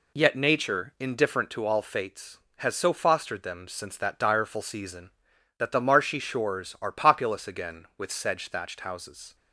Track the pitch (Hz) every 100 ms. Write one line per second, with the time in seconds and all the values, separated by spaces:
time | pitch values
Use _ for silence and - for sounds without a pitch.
0 | _ 143 147 135 143 156 - 95 90 _
1 | 131 123 143 127 110 - 107 107 - 110
2 | 95 - - - _ _ 127 - 175 -
3 | 170 160 - 104 92 87 90 - 101 -
4 | 101 - 110 107 107 110 - 110 95 87
5 | 87 _ _ _ _ _ 117 127 127 139
6 | - 143 - 123 107 95 87 - 104 -
7 | 156 147 120 101 - 95 87 82 - _
8 | 98 - 107 92 - 87 87 - 95 90
9 | - 71 - _ _